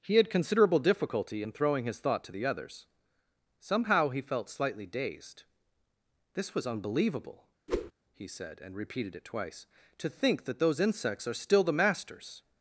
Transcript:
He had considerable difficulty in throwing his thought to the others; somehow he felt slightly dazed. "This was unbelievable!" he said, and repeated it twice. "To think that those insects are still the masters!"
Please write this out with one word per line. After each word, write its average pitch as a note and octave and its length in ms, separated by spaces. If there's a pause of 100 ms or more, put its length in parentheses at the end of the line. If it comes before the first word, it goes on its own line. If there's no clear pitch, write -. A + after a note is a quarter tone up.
He G3+ 140
had A3 140
considerable F#3 500
difficulty B2 640
in G#2 120
throwing C#3+ 320
his A2+ 140
thought A#2+ 260
to - 80
the G2 140
others; G2 420 (720)
somehow G3+ 500
he C3 120
felt B2+ 280
slightly G#2+ 360
dazed. F#2+ 600 (920)
"This - 180
was C#3 140
unbelievable!" A#2 800 (640)
he G2+ 140
said, E2 340
and F#2 140
repeated G#2 400
it - 100
twice. - 420 (300)
"To E3 120
think - 360
that B2+ 140
those D#3+ 200
insects E3 480
are A#2 60
still G3 300
the E3 100
masters!" - 680 (180)